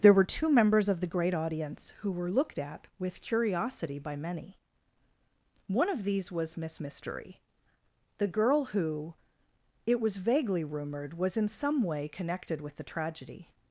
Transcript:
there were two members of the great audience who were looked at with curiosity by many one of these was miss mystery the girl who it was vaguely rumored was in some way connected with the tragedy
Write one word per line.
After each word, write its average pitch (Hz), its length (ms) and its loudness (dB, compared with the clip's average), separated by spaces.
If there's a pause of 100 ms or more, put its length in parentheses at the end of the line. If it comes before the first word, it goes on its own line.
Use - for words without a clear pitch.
there 202 120 12
were 190 100 8
two 311 280 0
members 214 380 6
of 180 140 0
the 180 60 -2
great 175 280 0
audience 160 640 -4
who 202 140 -2
were 175 180 -4
looked 262 260 0
at 143 300 -8 (120)
with 185 220 -6
curiosity 190 800 -2
by 147 160 -6
many 170 400 -8 (1120)
one 247 220 2
of 240 160 -2
these 196 260 -2
was 165 260 -4
miss 160 240 -8
mystery - 600 -10 (800)
the 202 100 2
girl 240 380 2
who 160 480 -2 (720)
it 240 120 2
was 208 200 0
vaguely 208 440 0
rumored 147 540 -6
was 180 180 0
in 214 140 0
some 285 340 0
way 151 260 -2
connected 170 520 -4
with 147 160 -10
the 151 60 -10
tragedy 156 680 -8 (220)